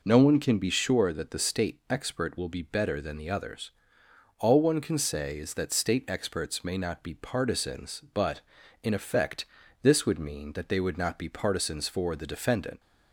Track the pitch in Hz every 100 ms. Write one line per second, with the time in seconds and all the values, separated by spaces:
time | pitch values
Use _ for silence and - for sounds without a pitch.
0 | 101 120 139 147 139 107 92 - - 127
1 | 92 80 78 80 - - 101 - _ 135
2 | - - 82 - 87 90 80 107 104 73
3 | 78 76 76 98 - - - _ _ _
4 | _ - _ _ 113 143 160 160 - 151
5 | - 76 71 73 76 - 78 - - 123
6 | - 92 - 85 76 - 90 92 87 80
7 | 87 76 - 123 131 - - 64 - -
8 | - 104 90 71 _ - - _ 113 101
9 | - - - - - - - _ 135 151
10 | - 82 73 71 73 73 82 95 92 82
11 | 87 82 82 - 107 92 - 76 - -
12 | 87 80 76 73 - 117 - - _ _
13 | _